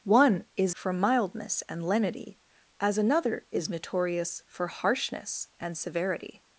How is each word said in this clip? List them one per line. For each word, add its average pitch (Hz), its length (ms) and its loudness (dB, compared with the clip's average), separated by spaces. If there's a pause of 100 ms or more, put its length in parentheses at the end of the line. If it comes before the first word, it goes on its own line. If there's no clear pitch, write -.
One 220 420 6 (120)
is 185 180 2
for - 180 -4
mildness 202 760 0
and 165 140 -6
lenity 190 560 0 (420)
as 202 180 2
another 233 520 2
is 156 200 -2
notorious 175 760 -2
for - 220 -4
'harshness - 800 -2 (100)
and 170 180 -6
severity. 175 680 -4 (160)